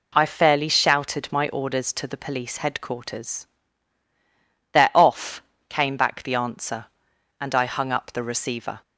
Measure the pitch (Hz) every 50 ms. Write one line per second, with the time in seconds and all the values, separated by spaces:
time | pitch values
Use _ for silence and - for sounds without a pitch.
0 | _ _ - 151 156 151 - - 170 156 147 147 151 156 - - - 165 143 143
1 | 143 - - 143 - - - 143 147 - - 139 135 135 135 131 123 - - -
2 | - 123 - - - - 139 127 123 - - - - 147 135 - - - 123 120
3 | 123 - - 110 117 - - - - _ _ _ _ _ _ _ _ _ _ _
4 | _ _ _ _ _ _ _ _ _ _ _ _ _ _ - 151 135 - - 165
5 | 175 139 - - - - - - _ _ _ _ _ _ - - 147 139 135 131
6 | 139 117 - - - 131 127 123 123 120 - - - - 117 113 113 _ _ _
7 | _ _ _ _ _ _ _ _ 143 139 135 127 127 123 - - 135 131 127 120
8 | - - - 123 120 117 120 - - 131 120 117 - - 104 113 _ _ _